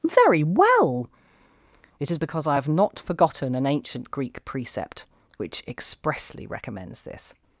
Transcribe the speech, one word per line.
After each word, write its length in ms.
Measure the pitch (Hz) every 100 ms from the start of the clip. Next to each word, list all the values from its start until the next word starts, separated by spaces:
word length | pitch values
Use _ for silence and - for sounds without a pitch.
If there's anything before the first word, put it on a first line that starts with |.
| 320
Very 360 | - 440 170
well! 680 | 151 202 427 508 170 123 120 _ _ _ _ _ _ _ _ _
It 120 | 143
is 80 | 165
because 280 | 160 165 151
I 100 |
have 140 | 143 135
not 300 | 156 202 -
forgotten 560 | - 165 160 - 131
an 120 | 127 139
ancient 440 | 147 - 123 -
Greek 340 | - 131 -
precept 600 | - 135 120 - - - - _ _ _
which 240 | 92 - -
expressly 800 | 123 - - 156 147 - - -
recommends 560 | - - 104 90 -
this. 320 | - - - - _ _